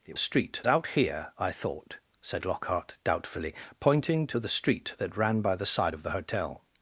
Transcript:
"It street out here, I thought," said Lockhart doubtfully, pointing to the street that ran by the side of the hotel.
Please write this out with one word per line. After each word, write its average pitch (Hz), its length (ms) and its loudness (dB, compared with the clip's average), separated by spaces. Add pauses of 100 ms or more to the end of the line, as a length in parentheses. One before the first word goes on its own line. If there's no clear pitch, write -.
"It - 120 -8
street - 500 0
out 151 220 2
here, 78 500 0
I 92 140 0
thought," - 460 -6 (220)
said 90 240 -6
Lockhart - 600 -2
doubtfully, 82 500 -2 (240)
pointing 151 480 4
to - 120 -2
the 110 100 -2
street - 500 0
that 92 180 -4
ran 110 240 4
by 101 140 4
the 92 120 -2
side 85 280 2
of 76 100 -10
the 80 100 -4
hotel. 85 520 -4 (160)